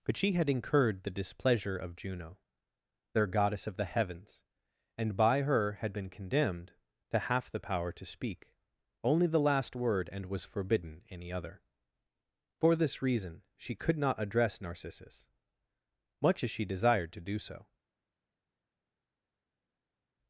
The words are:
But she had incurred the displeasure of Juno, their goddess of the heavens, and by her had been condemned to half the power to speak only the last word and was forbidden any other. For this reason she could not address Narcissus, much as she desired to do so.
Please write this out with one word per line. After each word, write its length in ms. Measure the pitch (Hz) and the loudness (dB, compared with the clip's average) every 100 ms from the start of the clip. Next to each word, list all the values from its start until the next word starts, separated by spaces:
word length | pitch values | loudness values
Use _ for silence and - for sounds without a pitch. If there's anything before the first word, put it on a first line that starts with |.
But 140 | - 120 | -4 0
she 140 | 202 | 0
had 160 | 175 143 | 2 2
incurred 540 | 131 - 147 120 98 | 0 2 4 4 0
the 80 | - | -6
displeasure 640 | 95 95 - 131 117 101 95 | -4 -6 -2 2 2 2 -4
of 180 | 87 | -6
Juno, 440 | 87 98 90 82 90 _ _ _ _ _ _ _ | -8 -8 -8 -10 -14 _ _ _ _ _ _ _
their 140 | 110 101 | 2 2
goddess 400 | 104 101 101 - | 4 2 0 -6
of 100 | 92 | -4
the 80 | |
heavens, 580 | 98 117 92 87 101 - _ _ _ _ _ - | 0 0 0 -4 -14 -20 _ _ _ _ _ -4
and 200 | 110 98 | -2 4
by 260 | 110 135 | 4 4
her 300 | 139 131 104 | 4 2 2
had 200 | 104 107 | -2 -4
been 160 | 101 95 | -4 -8
condemned 640 | - 95 143 131 87 87 _ _ _ _ | -8 0 2 2 0 -8 _ _ _ _
to 80 | 110 | -2
half 300 | - 127 - | 0 -2 -2
the 100 | 104 | -8
power 320 | - 92 87 | -2 -2 -2
to 140 | - | -6
speak 520 | 95 - 120 87 - _ _ _ _ _ | -12 -8 -8 -8 -16 _ _ _ _ _
only 220 | 123 160 | 0 2
the 140 | 175 160 | 4 4
last 360 | 147 139 127 | 4 2 -2
word 320 | 123 123 98 87 | -2 0 0 -2
and 160 | 98 92 | -6 -4
was 180 | 95 | -6
forbidden 580 | - 104 95 110 82 78 - | -4 -6 2 0 0 -14 -14
any 220 | 90 87 | -12 -6
other. 320 | 90 82 - _ _ _ _ _ _ _ _ _ _ | -6 -6 -14 _ _ _ _ _ _ _ _ _ _
For 160 | 165 | 2
this 260 | 165 160 - | 4 2 0
reason 400 | 131 120 92 85 _ _ | 0 0 -2 -12 _ _
she 160 | - | -10
could 240 | 117 - 160 | -2 0 2
not 240 | 143 110 | 0 0
address 400 | 104 117 113 - | 0 2 2 0
Narcissus, 680 | 90 85 82 - - - - _ _ _ _ _ _ _ _ _ | -8 -8 -10 -12 -16 -20 -20 _ _ _ _ _ _ _ _ _
much 240 | 147 185 | 0 2
as 60 | 117 | -2
she 160 | - 98 | -2 -4
desired 460 | 92 117 110 82 | 2 4 2 0
to 60 | - | -8
do 160 | 85 104 | -6 -6
so. 320 | - - - _ _ _ _ _ _ _ _ _ _ _ _ _ _ _ _ _ _ _ _ _ _ _ _ _ | -6 -14 -16 _ _ _ _ _ _ _ _ _ _ _ _ _ _ _ _ _ _ _ _ _ _ _ _ _